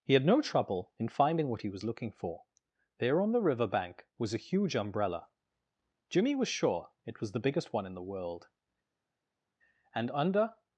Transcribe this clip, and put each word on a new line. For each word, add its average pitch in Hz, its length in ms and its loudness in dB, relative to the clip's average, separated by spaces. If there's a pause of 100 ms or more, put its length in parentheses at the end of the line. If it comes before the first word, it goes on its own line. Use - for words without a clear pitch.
He 135 100 4
had 135 120 6
no 240 160 6
trouble 110 560 -2
in 113 120 -2
finding 156 400 2
what 110 120 -4
he 104 80 -4
was 95 140 -8
looking 113 280 -4
for. 87 320 -10 (540)
There 135 240 2
on 208 100 2
the 240 100 2
river 123 260 2
bank 92 380 -4 (120)
was 113 160 -2
a - 140 -6
huge 185 280 0
umbrella. 101 520 -2 (840)
Jimmy 247 260 2
was 262 120 0
sure 95 440 -2 (140)
it - 140 -10
was 110 120 -4
the 120 80 -4
biggest - 340 -2
one 104 120 -2
in 92 100 -10
the 90 60 -10
world. 90 460 -8 (1500)
And 117 180 -4
under 196 420 0 (220)